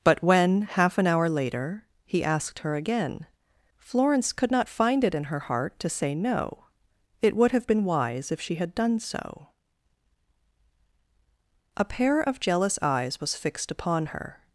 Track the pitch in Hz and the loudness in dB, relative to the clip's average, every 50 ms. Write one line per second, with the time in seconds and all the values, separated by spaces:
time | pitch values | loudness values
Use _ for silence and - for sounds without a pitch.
0 | _ 170 156 - - 175 185 185 180 180 185 202 208 - - 196 180 180 - - | _ 4 4 4 4 4 6 6 6 4 2 2 0 -2 2 2 2 2 4 2
1 | 190 175 170 165 165 165 156 147 135 123 - 120 127 156 196 214 _ _ _ _ | 2 4 4 2 2 2 0 0 -2 -2 -2 -4 -6 -6 -8 -12 _ _ _ _
2 | _ _ - 175 - 156 156 151 - - - - - 156 151 147 156 220 233 233 | _ _ -2 -2 0 0 0 0 -2 -6 -10 -6 -4 -4 -4 -2 -2 -2 -2 -2
3 | 180 131 - - 160 _ _ _ _ _ _ _ _ _ _ _ _ - - 240 | -2 -4 -4 -8 -12 _ _ _ _ _ _ _ _ _ _ _ _ -2 0 2
4 | 262 285 294 262 247 - - - 254 233 254 254 - - - - 226 233 262 277 | 2 4 4 2 0 -2 -2 -2 0 2 2 0 0 -2 0 0 2 2 4 2
5 | 254 190 165 147 147 139 160 143 - - 127 120 131 - _ _ - 165 - - | 2 2 0 -2 -4 -4 -6 -8 -4 -2 -2 -2 -2 -4 _ _ -6 -6 -2 -2
6 | 160 143 143 156 196 254 233 - - - - - _ _ _ _ _ _ _ _ | -2 -2 -2 -2 -2 -2 0 -2 -2 -4 -8 -14 _ _ _ _ _ _ _ _
7 | _ _ _ _ - 208 - 208 240 240 247 240 - - 220 214 202 185 170 147 | _ _ _ _ 0 2 4 4 2 4 4 0 2 2 0 2 2 2 0 0
8 | 123 117 120 131 139 - 165 - - - 180 160 180 170 - - 226 233 233 220 | 0 0 -4 -6 -4 -6 -6 -6 -4 -6 -4 -4 -4 -4 -2 0 0 2 0 -2
9 | - - - - - - - - 147 _ _ _ _ _ _ _ _ _ _ _ | -4 -6 -8 -8 -8 -10 -14 -16 -20 _ _ _ _ _ _ _ _ _ _ _
10 | _ _ _ _ _ _ _ _ _ _ _ _ _ _ _ _ _ _ _ _ | _ _ _ _ _ _ _ _ _ _ _ _ _ _ _ _ _ _ _ _
11 | _ _ _ _ _ _ _ _ _ _ _ _ _ _ _ - 202 - - - | _ _ _ _ _ _ _ _ _ _ _ _ _ _ _ -4 -4 -4 0 0
12 | 247 269 285 311 - 277 262 - - 196 175 175 190 202 - - - 147 135 127 | 2 2 2 2 2 0 -4 -2 0 0 2 2 2 0 0 -2 0 0 0 0
13 | 127 127 - - 151 143 - - - 156 - - - - 151 - - 180 165 165 | -2 -4 -6 -6 -6 -8 -8 -4 -4 -6 -6 -6 -10 -8 -10 -6 -2 -2 0 0
14 | 160 156 - - - - - - _ _ | -2 -4 -6 -10 -10 -10 -14 -20 _ _